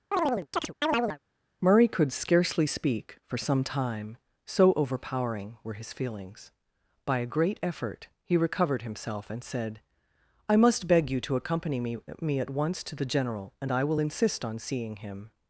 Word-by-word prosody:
Murray 210 +6 +9
could 155 - +1
scarcely 170 +2 +3
speak 140 -6 -2
for 125 - -4
some 135 +2 +1
time, 115 -5 -4 0.3
so 185 -2 +7
overpowering 125 -6 -3
were 110 - -7
his 110 +1 -11
feelings. 105 -6 -8 0.6
By 135 -2 +2
a 120 -1 -2
great 165 - +1
effort 175 - -5
he 175 - +2
recovered 165 -5 +1
himself, 110 -2 -7
and 115 +3 -7
said, 110 -4 -6 0.7
"I 210 - +7
must 230 -5 +6
beg 165 -5 +5
you 130 -1 0
to 140 - -2
accompany 160 -1 -2
me 120 -1 -3 0.2
me 145 -4 0
at 130 +1 -3
once 150 +6 -2
to 155 - -8
the 140 -2 -3
general, 120 -8 -2
and 135 -1 -5
I 125 +2 +2
will 155 +1 +1
insist 155 - 0
on 115 -1 -4
seeing 115 -2 -5
him." 100 0 -11
130 Hz, 160 wpm, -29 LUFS, 115-160 Hz, 0.7 s, Murray